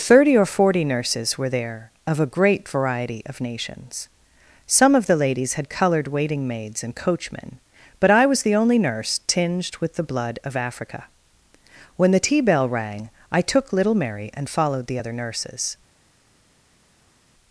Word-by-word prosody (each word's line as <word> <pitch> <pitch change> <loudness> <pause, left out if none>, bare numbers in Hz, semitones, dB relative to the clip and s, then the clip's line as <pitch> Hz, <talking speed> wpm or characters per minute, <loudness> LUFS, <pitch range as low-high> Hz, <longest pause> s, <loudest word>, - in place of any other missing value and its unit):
Thirty 270 +3 +8
or 200 -5 +5
forty 195 -2 +2
nurses 125 -4 -1
were 130 -1 -4
there, 115 -2 -6 0.2
of 160 -1 -1
a 155 - +3
great 190 +8 +1
variety 120 -4 -3
of 135 - -13
nations. 120 -2 -8 0.6
Some 265 +2 +7
of 255 -6 +3
the 180 - +4
ladies 130 -4 -1
had 150 -3 -7
colored 165 -6 0
waiting 145 -1 -3
maids 110 -2 -7
and 120 +1 -10
coachmen, 175 -2 -6 0.4
but 190 - +4
I 225 +5 +8
was 270 -2 +2
the 215 -4 +1
only 230 +3 +4
nurse 115 - -1
tinged 175 0 -1
with 165 0 -5
the 170 -3 -4
blood 120 -3 -5
of 140 0 -9
Africa. 125 -2 -7 0.9
When 185 +1 +4
the 190 0 +5
tea 295 +9 +2
bell 170 - +3
rang, 110 -2 -7 0.2
I 175 +3 +2
took 270 +8 0
little 195 +3 +2
Mary 110 - -4
and 140 -1 -8
followed 140 -6 -2
the 130 - -5
other 115 -2 -7
nurses. 120 -2 -5
145 Hz, 165 wpm, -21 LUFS, 120-190 Hz, 0.9 s, Thirty